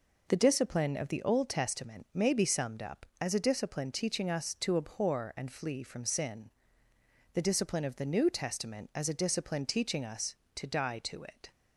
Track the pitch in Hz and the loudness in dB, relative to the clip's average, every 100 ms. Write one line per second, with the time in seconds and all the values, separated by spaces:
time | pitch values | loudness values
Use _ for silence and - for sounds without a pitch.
0 | _ _ _ 185 262 277 247 170 147 139 | _ _ _ 6 8 6 2 2 2 0
1 | 139 156 - 247 262 - 127 - 120 107 | -2 -2 2 2 2 0 -2 -4 -8 -12
2 | - 175 226 262 185 - 120 110 95 71 | -8 2 2 4 4 2 0 -4 -8 -10
3 | - _ 180 202 240 262 202 - 131 - | -16 _ 0 2 2 2 -2 -4 -4 -2
4 | 226 - 185 165 - - - 170 151 - | -2 -2 0 -2 -4 -4 2 2 0 -2
5 | 196 131 110 - 131 - 165 135 127 123 | 0 0 -4 -8 -8 -6 -6 -6 -8 -6
6 | 120 - 143 110 107 _ _ _ _ _ | -2 -2 -2 -6 -14 _ _ _ _ _
7 | _ _ _ - 175 185 185 170 143 127 | _ _ _ 0 2 2 0 0 -2 -2
8 | 139 180 339 - 123 - - 107 - - | 0 4 4 2 -4 -4 -6 -8 -8 -4
9 | 151 147 180 - - 151 139 233 233 151 | -4 0 0 0 -2 -2 0 0 0 -2
10 | 117 110 - - _ - 139 156 131 117 | -4 -6 -6 -8 _ -12 -4 -2 -2 -4
11 | - - - _ - _ _ | -8 -10 -14 _ -20 _ _